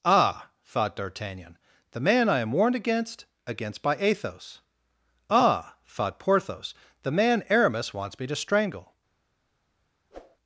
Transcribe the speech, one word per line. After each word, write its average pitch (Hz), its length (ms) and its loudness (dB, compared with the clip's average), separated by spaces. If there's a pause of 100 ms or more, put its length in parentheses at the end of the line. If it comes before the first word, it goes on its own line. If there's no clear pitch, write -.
"Ah!" 170 460 4 (160)
thought 107 300 -2
D'Artagnan, 95 640 -10 (320)
"the - 80 -8
man 220 280 2
I 156 120 2
am 110 120 -2
warned 214 240 2
against 226 520 -4 (180)
against 110 380 -8
by - 140 0
Athos." 185 640 -4 (680)
"Ah!" 202 460 2 (100)
thought 101 320 -4
Porthos, 180 560 -2 (300)
"the 139 80 -2
man 220 380 2
Aramis 165 440 2
wants 98 240 -8
me 131 80 -8
to 139 100 -6
strangle." 196 600 -2 (1500)